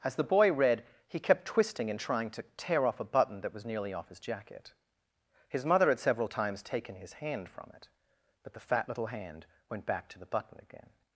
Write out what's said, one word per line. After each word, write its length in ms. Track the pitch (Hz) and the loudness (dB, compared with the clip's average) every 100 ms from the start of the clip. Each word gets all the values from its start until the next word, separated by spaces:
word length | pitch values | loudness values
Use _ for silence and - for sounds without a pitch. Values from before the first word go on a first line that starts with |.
As 120 | 135 | -4
the 80 | - | -4
boy 280 | 147 190 214 | 2 6 6
read, 320 | 139 131 113 - _ _ | 6 4 4 -2 _ _
he 120 | 165 | -6
kept 260 | - 185 | 2 2
twisting 440 | - - 208 - 110 | 4 2 2 0 -4
and 100 | 107 | -4
trying 300 | - 120 113 | -2 -2 -2
to 120 | 113 - - | -8 -14 -12
tear 280 | - 160 | 0 2
off 140 | 127 - | 2 0
a 40 | |
button 360 | 104 135 117 101 | 0 2 2 0
that 120 | 101 | -8
was 120 | 104 | -6
nearly 280 | 107 110 101 | -6 -4 -4
off 160 | 92 85 | -6 -8
his 100 | 90 | -12
jacket. 540 | - 104 - - - _ _ _ _ _ _ _ _ | -8 -8 -8 -18 -18 _ _ _ _ _ _ _ _
His 160 | 135 | -4
mother 240 | 139 185 170 | 2 6 6
had 100 | 123 | 4
several 280 | 143 117 110 | 2 2 0
times 360 | - 104 98 | 0 -2 -4
taken 320 | - 120 113 | -4 -6 -6
his 180 | 95 92 | -12 -14
hand 360 | - 151 127 90 | -10 -6 -6 -8
from 220 | - - | -14 -16
it, 140 | - - _ _ _ _ _ | -18 -20 _ _ _ _ _
but 100 | - | -18
the 60 | 110 | -16
fat 280 | - 120 107 | -2 -2 0
little 200 | 120 113 | -6 -6
hand 380 | 117 90 78 - _ _ | -6 -10 -12 -18 _ _
went 160 | 107 | -8
back 220 | - 92 - | -4 -4 -6
to 100 | 92 | -18
the 60 | |
button 320 | 90 110 - - | -4 -4 -4 -20
again. 280 | - - - _ _ | -20 -20 -20 _ _